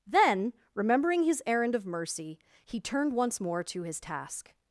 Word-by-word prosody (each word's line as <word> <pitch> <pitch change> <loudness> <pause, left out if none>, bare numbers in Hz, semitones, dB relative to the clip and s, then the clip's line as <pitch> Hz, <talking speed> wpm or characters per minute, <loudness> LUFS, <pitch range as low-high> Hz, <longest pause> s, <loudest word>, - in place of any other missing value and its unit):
Then, 240 - +5 0.2
remembering 270 +12 +3
his 325 -4 +2
errand 235 +1 +2
of 225 -5 -3
mercy, 165 -2 -6 0.3
he 230 - -7
turned 280 +7 -1
once 245 -2 0
more 175 -1 -2
to 180 +1 -6
his 165 -2 -6
task. 70 - -9
230 Hz, 165 wpm, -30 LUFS, 175-265 Hz, 0.3 s, Then